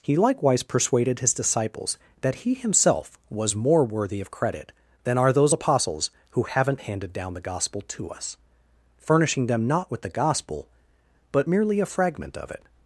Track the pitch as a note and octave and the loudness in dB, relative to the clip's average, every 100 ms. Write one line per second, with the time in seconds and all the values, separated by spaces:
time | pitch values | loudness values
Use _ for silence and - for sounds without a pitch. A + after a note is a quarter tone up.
0 | - D3 A#3 C4+ C#3+ B2+ - B2+ - B2 | 0 2 2 4 2 2 0 -2 2 2
1 | A#2+ B2 C3 - A2+ A#2+ A2+ - - - | 2 0 -2 0 -2 0 -2 -6 -8 -8
2 | _ _ C3+ B2+ A#3+ B3+ A#3 - F3 D#2+ | _ _ -4 -2 -4 -2 0 4 4 2
3 | - - _ G#2+ G#2+ G#2 B2 E3 B2 G#2+ | -4 -20 _ -4 -2 0 4 4 4 0
4 | G2+ G2+ F#2+ - A2+ D#2 - _ _ _ | -2 -4 -8 -4 -4 -4 -14 _ _ _
5 | - B2 C3 C3+ D3 D#3+ - C3+ - D#2 | -2 4 4 6 4 4 4 2 2 -4
6 | - _ _ - A2 C3 C3 C3+ - G2 | -6 _ _ -4 0 2 2 0 -4 -8
7 | G2 F#2+ F#2 F2 F#2 F2+ - G#2 - - | -6 -8 -8 -8 -8 -6 -6 -6 -12 -12
8 | F2+ - - - _ _ _ _ _ _ | -12 -10 -14 -14 _ _ _ _ _ _
9 | - D#3 D#3 - A#2+ A#2 A2+ E3 F#3 A#2 | 2 2 2 0 0 0 0 -2 -2 -8
10 | F2+ A2+ D3+ - - D2+ - _ _ _ | -6 -2 -2 -2 -6 -10 -10 _ _ _
11 | _ _ _ C#3 D3 F#3+ G#3+ G#3 F#3+ - | _ _ _ -2 2 0 0 -2 -2 0
12 | F3+ C#3+ C3+ - - - _ _ | -2 -2 -12 -12 -12 -14 _ _